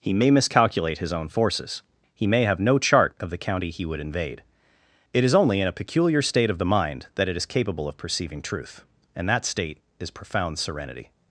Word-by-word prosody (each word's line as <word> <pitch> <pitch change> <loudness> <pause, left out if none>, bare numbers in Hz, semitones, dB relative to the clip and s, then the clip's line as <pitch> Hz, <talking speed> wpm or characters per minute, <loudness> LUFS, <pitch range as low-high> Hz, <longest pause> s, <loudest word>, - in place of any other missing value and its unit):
He 95 - -2
may 120 +8 +4
miscalculate 115 - +4
his - - -5
own 80 -2 -5
forces; 110 -6 -1 0.3
he 110 - -3
may 115 +4 +4
have 100 -4 +1
no 130 +7 +4
chart - - +5
of 90 - -7
the 85 - -7
county 90 -2 -4
he 90 +2 -8
would 80 -2 -6
invade. 75 0 -6 0.7
It 125 - +3
is 130 - +4
only 100 - +5
in 95 - +1
a - - -1
peculiar 160 - +1
state 120 -4 +2
of 100 - -2
the 90 - -2
mind 85 -10 0
that 95 -1 0
it 90 - -4
is 90 - -2
capable 100 - -3
of 75 0 -9
perceiving 75 -5 -5
truth; - - -9 0.3
and - - -5
that - - +1
state 75 -1 -3 0.2
is - - -8
profound 80 -3 -5
serenity. - - -7
95 Hz, 210 wpm, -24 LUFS, 80-120 Hz, 0.7 s, chart